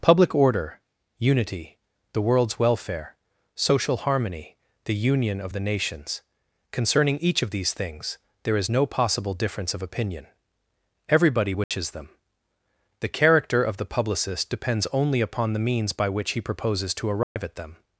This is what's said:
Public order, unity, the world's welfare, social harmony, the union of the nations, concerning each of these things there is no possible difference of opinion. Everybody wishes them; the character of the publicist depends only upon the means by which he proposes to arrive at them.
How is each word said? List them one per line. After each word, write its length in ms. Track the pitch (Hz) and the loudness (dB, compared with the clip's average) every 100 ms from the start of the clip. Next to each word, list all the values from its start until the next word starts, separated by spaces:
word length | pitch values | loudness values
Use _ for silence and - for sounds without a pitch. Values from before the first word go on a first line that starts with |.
Public 320 | - 170 175 | 6 6 6
order, 460 | 147 135 107 78 - _ _ _ _ | 6 4 2 -4 -12 _ _ _ _
unity, 580 | 120 135 101 92 80 _ _ _ _ | 2 2 0 -6 -10 _ _ _ _
the 100 | 110 | -2
world's 340 | 104 123 120 - | 2 2 2 2
welfare, 580 | 120 117 - 85 78 _ _ _ _ | 2 2 -2 -8 -8 _ _ _ _
social 440 | - - 139 - 127 | -6 0 2 2 -2
harmony, 580 | 139 135 110 82 - _ _ _ | 0 0 -2 -6 -12 _ _ _
the 100 | - | -4
union 440 | 104 120 139 113 98 | 0 2 2 0 -2
of 140 | 95 | -6
the 80 | 98 | -4
nations, 640 | 98 104 - 76 73 - _ _ _ _ _ | -2 -2 -4 -8 -10 -12 _ _ _ _ _
concerning 460 | - 117 151 147 143 | -4 2 2 2 2
each 240 | 170 - | 0 0
of 100 | 110 | -2
these 220 | 101 92 | -2 -4
things 440 | - 92 78 - - _ _ | -4 -8 -8 -12 -14 _ _
there 120 | - 107 | -2 0
is 160 | 95 | 2
no 160 | 120 139 | 0 0
possible 480 | - 117 - 101 | 0 0 0 -4
difference 400 | 92 107 - 92 | -2 -2 -2 -6
of 80 | 92 | -6
opinion. 460 | 92 - 104 82 67 _ _ _ _ _ _ _ - | -6 -4 -4 -4 -12 _ _ _ _ _ _ _ 2
Everybody 440 | 151 165 120 101 | 4 4 4 0
wishes 420 | 95 101 - 82 | -2 -2 -4 -6
them; 180 | 80 73 _ _ _ _ _ _ _ _ _ | -10 -16 _ _ _ _ _ _ _ _ _
the 80 | - | -8
character 560 | - 156 160 - 123 | 4 6 6 4 0
of 140 | 113 101 | 0 -2
the 80 | 104 | -4
publicist 640 | - 107 98 - 90 - | -2 0 -2 -2 -6 -4
depends 360 | 113 - 113 - | -4 -2 -2 0
only 300 | 135 147 131 | 0 2 2
upon 320 | 110 - 110 | 0 0 0
the 120 | 107 113 | 0 0
means 280 | 120 107 | 0 -2
by 160 | - 101 | 0 0
which 220 | 98 101 | 0 -2
he 100 | 120 | -4
proposes 520 | 107 104 117 101 95 - | -4 -2 -2 -2 -4 -4
to 120 | 110 | -2
arrive 340 | 104 117 - | -2 -4 -4
at 140 | 98 - | -8 -10
them. 220 | 80 82 _ | -14 -16 _